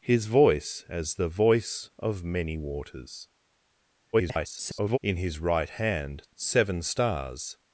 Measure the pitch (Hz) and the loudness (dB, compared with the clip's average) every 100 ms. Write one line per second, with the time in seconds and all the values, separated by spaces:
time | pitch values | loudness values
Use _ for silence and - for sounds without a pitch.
0 | - 120 107 123 139 73 - - - 85 | 4 2 4 6 6 6 -2 -14 -8 -6
1 | 78 - 85 90 110 113 - - - - | -6 -2 -2 4 6 4 2 -12 -14 -6
2 | 110 101 85 87 80 78 73 71 - 65 | -6 -4 -4 -2 -2 -4 -6 -8 -8 -14
3 | 64 - - _ _ _ _ _ _ _ | -14 -18 -20 _ _ _ _ _ _ _
4 | _ 113 87 80 73 - - - 104 120 | _ 2 2 -2 -4 -8 -10 -4 0 2
5 | 104 87 90 78 85 85 76 - 110 85 | 0 0 -2 -2 0 2 0 -2 -2 -2
6 | 71 71 _ _ - 127 101 90 82 - | -4 -10 _ _ 0 2 2 0 -4 -2
7 | 120 78 67 64 - - _ | 0 -2 -6 -10 -14 -16 _